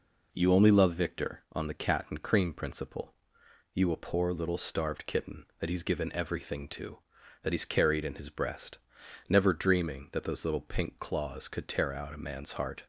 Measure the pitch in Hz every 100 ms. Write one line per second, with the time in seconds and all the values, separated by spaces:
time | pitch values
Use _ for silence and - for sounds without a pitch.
0 | _ _ _ - 90 92 107 101 95 85
1 | 85 - - - _ - 78 78 - 76
2 | - 76 - 107 87 80 - - - -
3 | - _ _ _ _ _ _ - 92 82
4 | - 87 87 87 82 85 - - 78 76
5 | - - - 76 - _ 85 87 - 82
6 | 82 - 85 85 - 71 71 - 101 -
7 | _ _ - - - 87 - - 80 78
8 | 76 69 73 - 69 - - - _ -
9 | - - - 98 95 82 95 92 80 69
10 | 71 80 82 73 82 76 - - 87 -
11 | - 82 69 69 - - - - 76 69
12 | 71 76 71 69 71 - 67 69